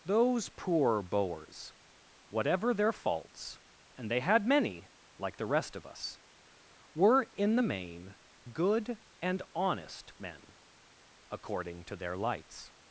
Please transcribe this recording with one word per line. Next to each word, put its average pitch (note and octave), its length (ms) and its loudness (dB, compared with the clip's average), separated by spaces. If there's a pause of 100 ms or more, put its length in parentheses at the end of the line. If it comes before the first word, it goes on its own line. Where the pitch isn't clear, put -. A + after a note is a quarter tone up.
Those A#3 460 2
poor B2+ 540 2
Boers, F2+ 680 -2 (560)
whatever E3+ 440 0
their G#3 180 2
faults, - 680 -6 (360)
and - 140 -8
they A#2+ 100 2
had G3+ 280 2
many, G3 420 2 (300)
like F#2+ 180 -4
the A2 80 -4
rest C#3+ 300 0
of F2+ 100 -10
us, - 340 -14 (760)
were A3+ 400 6
in G#3 200 4
the B3 80 4
main F#2 540 -4 (380)
good G#3 460 0 (220)
and F#3 200 -2 (140)
honest D#3 640 -4
men E2 340 -12 (760)
according F2 540 -6
to G2+ 120 -10
their F2+ 180 -6
lights. G2+ 580 -6 (180)